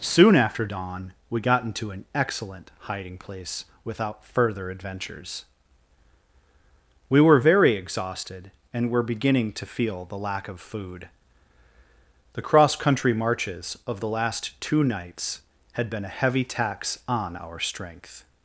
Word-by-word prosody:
Soon 185 +4 +9
after 115 -3 +3
dawn 95 -2 -8 0.2
we 115 -1 -2
got 125 +1 +3
into 110 -1 -6
an 95 +1 -12
excellent 105 - -4
hiding 95 -3 -8
place 95 -2 -9 0.2
without 105 -1 -6
further 105 -7 +1
adventures. 95 0 -9 1.7
We 140 - +6
were 150 -3 +9
very 160 - +7
exhausted, 95 0 -7 0.2
and 120 -1 -1
were 120 0 +2
beginning 120 0 +1
to 100 - -8
feel 100 -4 -4
the 100 +3 -10
lack 100 0 -5
of 95 -4 -12
food. 90 -3 -11 1.3
The - - -6
cross 150 -2 +6
country 135 -3 +3
marches 115 +1 -3
of - - -6
the 110 - -4
last 115 0 -2
two 150 0 +2
nights 90 -9 -4 0.3
had 120 -2 -3
been 110 -3 -6
a 95 - -10
heavy 130 -1 +1
tax 125 - -3
on - - -2
our - - -12
strength. - - -7
110 Hz, 140 wpm, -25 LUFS, 95-120 Hz, 1.7 s, Soon